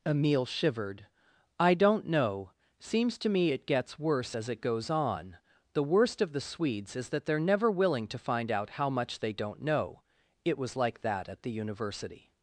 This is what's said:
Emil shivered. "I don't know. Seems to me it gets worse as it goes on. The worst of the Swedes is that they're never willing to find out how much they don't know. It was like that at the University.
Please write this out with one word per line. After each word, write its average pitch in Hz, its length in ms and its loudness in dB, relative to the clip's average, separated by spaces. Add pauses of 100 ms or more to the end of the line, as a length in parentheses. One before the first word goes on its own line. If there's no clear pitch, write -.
Emil 147 400 2
shivered. 110 600 -2 (540)
"I 180 140 6
don't 202 340 4
know. 107 440 0 (280)
Seems 226 400 0
to 220 100 0
me 180 220 4
it 135 160 -4
gets 131 320 0
worse 147 360 0
as 113 160 -4
it 113 120 -4
goes 113 280 -2
on. 98 480 -2 (360)
The 151 100 2
worst 196 380 2
of 170 120 0
the 143 80 -2
Swedes 110 540 -4
is 127 140 -6
that 147 160 -4
they're 151 140 0
never 196 320 2
willing 170 380 2
to 120 100 -8
find 117 320 -2
out 104 200 -2
how 139 180 -2
much 123 300 -2
they 110 140 -2
don't 104 280 -6
know. 135 420 -2 (420)
It 160 120 0
was 131 200 -6
like 120 240 0
that 101 280 -2
at 95 140 -14
the 123 80 -6
University. 107 800 -8 (120)